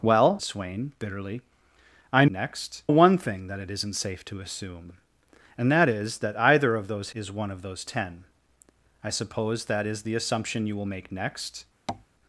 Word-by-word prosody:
"Well," 115 - +6
Swain, 100 +8 -6
bitterly, 100 +3 -8 0.7
"I 135 +2 +8
next 125 +4 -6
one 175 +5 +8
thing 95 - -6
that 100 0 -8
it 100 0 -9
isn't 100 -1 -4
safe 95 -2 -4
to 100 - -10
assume, 90 -2 -11 0.6
and 125 +3 +3
that 170 +2 +7
is 110 0 -2
that 105 -1 -4
either 140 -1 +6
of 105 -3 -5
those 100 -1 -6
Is 105 -3 -9
one 105 0 -5
of 95 -1 -11
those 95 -1 -9
ten. 95 -7 -6 0.8
I - - -6
suppose 115 +1 -3
that 105 -2 -1
is 105 0 -5
the 110 +1 -4
assumption 115 -1 -2
you 105 -1 -4
will 100 - -5
make 95 -2 -8
next?" 95 -9 -7
105 Hz, 170 wpm, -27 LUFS, 100-115 Hz, 0.8 s, I